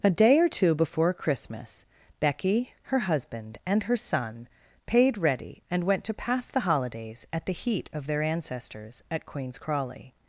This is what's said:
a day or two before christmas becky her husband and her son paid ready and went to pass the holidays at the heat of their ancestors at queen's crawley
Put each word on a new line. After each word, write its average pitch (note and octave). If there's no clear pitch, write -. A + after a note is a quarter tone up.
a G3+
day A3+
or E4+
two E3+
before D#3+
christmas -
becky F#3+
her C4+
husband B2
and G3
her A3
son A#2
paid B3
ready C#3+
and F3+
went F#3+
to A3
pass B3
the C4
holidays B2
at E3
the F#3
heat G3+
of C#3
their D3+
ancestors B2
at -
queen's C3
crawley C3